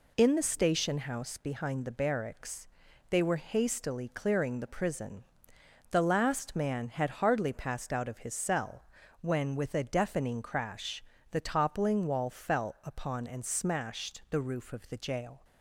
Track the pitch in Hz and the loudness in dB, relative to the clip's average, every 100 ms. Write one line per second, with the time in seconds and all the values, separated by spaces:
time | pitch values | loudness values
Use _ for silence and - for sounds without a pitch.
0 | _ - 233 302 - - 170 160 - 147 | _ 6 6 6 2 4 4 4 0 -2
1 | 135 120 127 - 147 139 147 131 127 120 | -2 -6 -6 -6 -6 -4 -2 -2 -4 -2
2 | 143 135 110 - - - - - - - | 0 0 -4 -8 -12 -12 -14 -20 -20 -20
3 | - 180 170 165 - 220 233 - 151 123 | 0 2 4 2 0 0 2 0 -4 -4
4 | 123 - 208 208 135 123 120 - 180 147 | -6 -2 2 2 2 -2 -6 -2 -2 -2
5 | 107 98 - _ - - - - - 175 | -8 -10 -18 _ -20 -20 -20 -20 0 2
6 | 170 190 247 277 - 165 143 123 117 147 | 4 4 4 0 -4 -2 0 0 -4 0
7 | 151 - 202 240 156 123 135 123 - 127 | 0 4 4 4 2 -2 -4 -4 -2 -2
8 | 120 113 120 - - 175 104 - - - | -2 -6 -8 -6 0 0 0 -10 -20 -20
9 | - - 165 156 139 139 143 160 131 175 | -20 -8 0 0 2 0 0 -2 2 2
10 | 202 175 131 120 - 143 113 92 - - | 2 0 0 -2 -2 -4 -4 -6 -8 -10
11 | - - - 160 - 160 151 - 208 214 | -14 -20 -6 -4 0 2 2 2 2 4
12 | 165 135 123 - - 147 110 - - - | 2 0 -2 -4 0 0 0 -6 -10 -6
13 | 143 123 120 127 - - 180 160 113 - | -4 -4 -4 -8 -4 -2 0 0 -4 -8
14 | - - - 156 127 127 - 117 - 123 | -10 -12 -4 -4 -2 -6 -8 -12 -10 -10
15 | - 127 120 127 - _ | -4 -4 -6 -16 -20 _